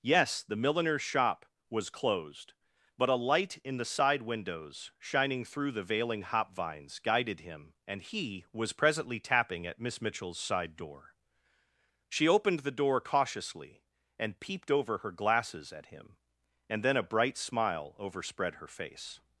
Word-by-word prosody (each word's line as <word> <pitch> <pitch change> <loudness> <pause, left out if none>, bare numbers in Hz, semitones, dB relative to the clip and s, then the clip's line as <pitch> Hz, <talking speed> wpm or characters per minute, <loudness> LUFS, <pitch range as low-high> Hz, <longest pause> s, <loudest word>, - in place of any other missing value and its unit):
Yes, - - +5
the 105 - -5
milliner's 150 +5 +2
shop - - +2 0.2
was - - -3
closed, 75 -2 -2 0.4
but 125 - +3
a 130 - +6
light 150 +10 +2
in 135 -1 -5
the 120 - -3
side 140 +2 +3
windows 90 -11 -7
shining 135 -3 +1
through 140 +4 -3
the 110 -5 -4
veiling 110 +2 -1
hop 100 -1 0
vines 75 -5 -7
guided - - +1
him, 80 -2 -15
and 100 0 -7
he 100 - -5
was 115 -1 -3
presently 150 -6 +3
tapping 120 -10 +2
at 90 +6 -10
Miss 120 0 -5
Mitchell's 90 -6 -5
side 80 -3 -2
door. 75 -3 -14 1.0
She 155 - +4
opened 200 -3 +5
the 140 0 -2
door 140 -3 +3
cautiously 140 0 -1 0.4
and 105 -5 -4
peeped 190 -6 -6
over 140 -2 +2
her - - -7
glasses 105 -5 +1
at - - -15
him, - - -20 0.5
and 110 -1 -3
then 135 +1 +5
a - - +3
bright 115 +3 +2
smile 110 - -1
overspread 100 -2 -5
her - - -14
face. - - -10
115 Hz, 160 wpm, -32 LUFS, 95-140 Hz, 1.0 s, a